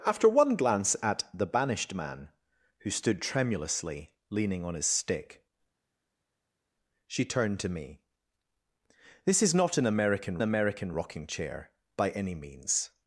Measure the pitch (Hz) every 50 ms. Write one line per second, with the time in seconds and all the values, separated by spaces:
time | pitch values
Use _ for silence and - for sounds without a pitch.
0 | - 214 208 - - 220 220 285 294 285 240 185 135 120 107 98 98 - - -
1 | - 107 98 - - - - 90 101 85 - 120 135 139 113 - - - 95 92
2 | 78 71 67 69 71 - _ _ _ _ _ _ _ _ _ _ - 104 - -
3 | - 120 107 87 - - - 139 127 123 107 80 76 78 - - - 85 73 73
4 | 78 _ _ _ _ _ 101 107 107 101 95 90 87 87 85 78 73 - - -
5 | - - - - - - - - _ _ _ _ _ _ _ _ _ _ _ _
6 | _ _ _ _ _ _ _ _ _ _ _ _ _ _ _ _ _ _ _ _
7 | _ _ - - 127 - - 131 117 104 101 92 - 92 90 82 71 65 71 _
8 | _ _ _ _ _ _ _ _ _ _ _ _ _ _ _ _ _ _ _ _
9 | - - - _ _ 190 190 - 226 185 160 180 180 165 - 151 127 113 107 107
10 | 104 104 101 98 - - 90 85 117 110 110 107 104 104 101 - 104 92 80 82
11 | 82 - - 85 76 - - - 82 71 65 69 - _ _ _ _ _ _ -
12 | 101 95 - 101 98 95 90 78 71 71 67 65 65 - - - - - _ _
13 | _